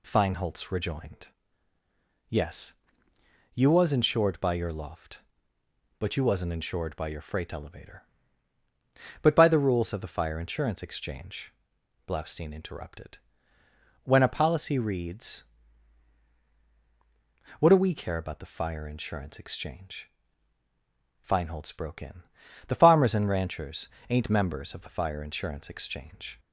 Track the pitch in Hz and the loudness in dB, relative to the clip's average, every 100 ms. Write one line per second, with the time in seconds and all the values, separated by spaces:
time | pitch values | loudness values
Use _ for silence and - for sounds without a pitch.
0 | - 113 98 90 87 - - 92 87 78 | 0 2 2 0 -4 -6 -6 -4 -4 -8
1 | 80 - - _ _ _ _ _ _ _ | -12 -18 -20 _ _ _ _ _ _ _
2 | _ _ _ 113 82 - - _ _ _ | _ _ _ -2 0 -4 -8 _ _ _
3 | _ _ _ _ _ - 135 170 170 135 | _ _ _ _ _ 2 4 6 4 2
4 | 117 117 101 87 92 87 85 78 73 82 | 0 2 0 0 -2 0 -2 -6 -10 -14
5 | - - _ _ _ _ _ _ _ _ | -20 -20 _ _ _ _ _ _ _ _
6 | 107 - 127 95 87 82 - 87 80 - | -4 0 2 2 0 -4 -4 -4 -6 -6
7 | 78 76 - 98 87 78 73 80 - - | -6 -6 -6 -6 -4 -8 -10 -16 -20 -20
8 | _ _ _ _ _ _ _ _ _ - | _ _ _ _ _ _ _ _ _ -20
9 | - - 156 147 165 156 139 120 113 101 | -20 4 6 8 8 6 4 2 2 -2
10 | 101 - 80 80 85 - 135 92 - - | -6 -4 -2 -2 -6 -4 -4 -4 -8 -10
11 | - 67 90 - - _ _ _ _ _ | -10 -10 -12 -16 -16 _ _ _ _ _
12 | - 85 78 - 80 78 - 73 - - | -6 -6 -4 -8 -8 -10 -12 -12 -14 -16
13 | - - _ _ _ _ _ _ _ _ | -18 -20 _ _ _ _ _ _ _ _
14 | - 131 131 - 156 170 - 139 107 92 | 4 6 6 4 2 2 0 0 0 -2
15 | 85 92 - - - _ _ _ _ _ | -4 -6 -6 -6 -10 _ _ _ _ _
16 | _ _ _ _ _ _ _ _ _ _ | _ _ _ _ _ _ _ _ _ _
17 | _ _ _ _ - - 160 190 190 - | _ _ _ _ -20 2 6 8 6 -2
18 | - 82 80 76 - - 82 80 76 78 | -4 -4 -6 -10 -14 -6 -4 -4 -8 -10
19 | - 78 71 - - - - 90 95 - | -10 -10 -10 -14 -10 -8 -8 -12 -16 -16
20 | - _ _ _ _ _ _ _ _ _ | -18 _ _ _ _ _ _ _ _ _
21 | _ _ - 95 80 80 - - 78 - | _ _ -2 -2 -2 -8 -10 -10 -10 -8
22 | 76 87 _ _ - - - - 170 160 | -14 -16 _ _ -20 -20 -8 8 8 8
23 | 123 107 101 95 92 - 71 73 - - | 6 4 2 0 0 -4 -10 -8 -10 -14
24 | - 123 110 107 95 69 - 85 - - | -2 -2 2 2 2 -2 -8 -12 -10 -4
25 | 80 73 73 - 90 73 - - - 73 | -2 -4 -8 -6 -6 -6 -10 -10 -8 -10
26 | - - - - _ | -12 -16 -16 -16 _